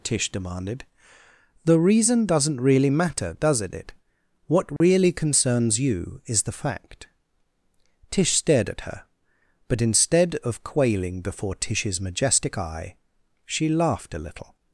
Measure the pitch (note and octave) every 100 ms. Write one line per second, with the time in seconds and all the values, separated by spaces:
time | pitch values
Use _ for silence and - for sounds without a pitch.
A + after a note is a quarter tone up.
0 | - A2 - G2+ F#2 F2+ F#2 B2+ - _
1 | _ - _ _ _ _ D#3+ E3 F3 A3
2 | A3+ A#3+ G#3 D#3+ C#3+ C3 C3 C3+ C#3 C#3+
3 | F3 - F#2 E2 D3+ B2+ F#2 F2 - -
4 | _ _ _ _ - D#3+ - D3 F3 F#3
5 | F3+ - D3+ C#3 C3 A#2+ A#2 A2 C#3 F#2
6 | F2 F2+ - A2+ - - D3 G2 _ -
7 | - _ _ _ _ _ _ _ _ _
8 | - - F3 - - C#3 G#2 - - -
9 | - _ _ _ _ _ _ A#2 A#2 G#2+
10 | - E3 F3+ D#3 A#2+ - - D3+ B2+ G2+
11 | F2+ F2+ F#2 - G2+ F#2 - G#2+ G#2+ F#2
12 | F#2+ F2+ C3+ - D3 - E2 D#2+ F2+ _
13 | _ _ _ _ - - D#3 D#3+ E3 G#2
14 | - D#2+ D#2+ - - _ _